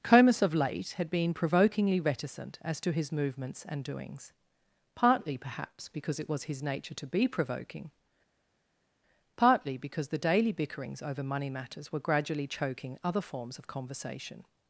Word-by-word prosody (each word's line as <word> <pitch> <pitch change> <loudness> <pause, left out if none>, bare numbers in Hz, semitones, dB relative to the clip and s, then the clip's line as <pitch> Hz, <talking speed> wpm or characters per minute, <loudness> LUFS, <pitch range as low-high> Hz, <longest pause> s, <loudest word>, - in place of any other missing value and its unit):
Comus 240 0 +10
of 190 -5 +4
late 140 -4 0
had 175 -3 -4
been 170 -1 +2
provokingly 190 +4 +4
reticent 150 -4 -3
as 160 -2 -4
to 175 - +1
his 160 -3 -2
movements 140 -4 -4
and 145 -2 -5
doings; 70 - -10 0.6
partly, 240 - +4
perhaps, 130 -1 -9
because 150 -1 -5
it 155 - -6
was 150 -4 -3
his 145 -3 -7
nature 140 -2 -4
to 145 - -8
be 190 - +3
provoking, 260 - -5 1.5
partly 235 - +6
because 145 +2 -6
the 155 - -2
daily 210 +7 +4
bickerings 145 - -6
over 140 -1 -5
money 140 0 -3
matters 130 +3 -10
were 155 - -2
gradually 150 -1 0
choking 135 -1 -5
other 175 +4 +1
forms 130 -6 -9
of - - -17
conversation. 135 -1 -9
150 Hz, 155 wpm, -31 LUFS, 135-175 Hz, 1.5 s, Comus